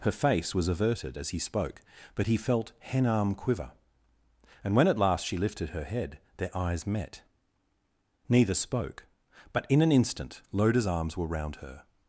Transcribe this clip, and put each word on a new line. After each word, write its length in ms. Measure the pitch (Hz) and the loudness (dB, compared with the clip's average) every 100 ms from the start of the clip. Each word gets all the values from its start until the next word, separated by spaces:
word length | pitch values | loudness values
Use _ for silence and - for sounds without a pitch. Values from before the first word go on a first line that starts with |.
Her 100 | 107 | 0
face 440 | - 143 98 - | 2 2 2 0
was 140 | 95 85 | 0 0
averted 500 | 85 110 117 67 71 | 2 0 0 -6 -8
as 120 | 73 | -6
he 100 | 85 | -6
spoke, 420 | - 107 80 - _ - - - | -4 -2 -4 -6 _ -20 -12 -4
but 100 | 104 | 0
he 120 | 113 | 0
felt 340 | - 117 110 _ | 0 -2 -2 _
hen 260 | - 131 123 | -4 0 2
arm 280 | 110 101 | 2 0
quiver; 380 | 95 - 104 65 - _ _ _ _ _ _ _ - | 0 -2 -2 -4 -16 _ _ _ _ _ _ _ -8
and 100 | 101 | 0
when 140 | 107 180 | 4 4
at 100 | 113 | 4
last 280 | 98 87 - | 2 2 -2
she 100 | 90 | -2
lifted 360 | 104 - 78 | -2 -4 -6
her 120 | 82 | -6
head, 360 | 76 117 80 - _ - | -6 -6 -6 -10 _ -10
their 180 | 92 92 | -6 -2
eyes 300 | 87 85 - | -2 -2 -2
met. 360 | 107 82 - _ _ _ _ _ _ _ _ _ _ - | -4 -6 -14 _ _ _ _ _ _ _ _ _ _ 2
Neither 240 | 123 101 | 4 4
spoke, 520 | 90 - 123 73 - - _ _ - - | 0 -4 -6 -6 -10 -20 _ _ -20 -8
but 140 | 117 - | -8 2
in 140 | 139 | 4
an 100 | 160 | 6
instant 480 | 139 117 - 65 - _ | 6 4 -2 -10 -12 _
Loder's 340 | 98 110 120 101 | 2 4 4 2
arms 320 | 85 80 90 | 0 -2 -4
were 100 | 80 | -4
round 280 | 80 76 71 | -2 -4 -8
her. 280 | 69 65 _ _ | -14 -16 _ _